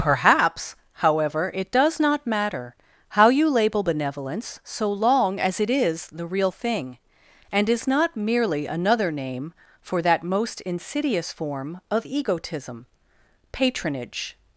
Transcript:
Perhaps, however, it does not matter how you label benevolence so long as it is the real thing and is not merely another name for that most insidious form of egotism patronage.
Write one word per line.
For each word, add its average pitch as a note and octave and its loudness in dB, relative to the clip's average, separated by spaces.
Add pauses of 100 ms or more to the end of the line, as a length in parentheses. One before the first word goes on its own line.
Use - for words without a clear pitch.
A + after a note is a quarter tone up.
Perhaps, E3 2 (180)
however, D#3 0
it F#3+ -6
does D4+ 2
not D4 2
matter G#3 -4 (340)
how G#3+ 8
you C#4+ 4
label G#3+ 2
benevolence D3+ -4
so - -4
long G3+ 2
as F#3 0
it G#3+ 0
is G#3 0
the E3+ -10
real F#3+ 0
thing D#3 -4 (520)
and G3+ 0
is A#3 0
not D4+ 2
merely G#3 0
another F#3 0
name C3+ -6 (280)
for F3+ -2
that E3+ 4
most G3 -2
insidious F#3+ -4
form D3 -8 (100)
of A3 0
egotism E3 -6 (640)
patronage. D3 -4 (180)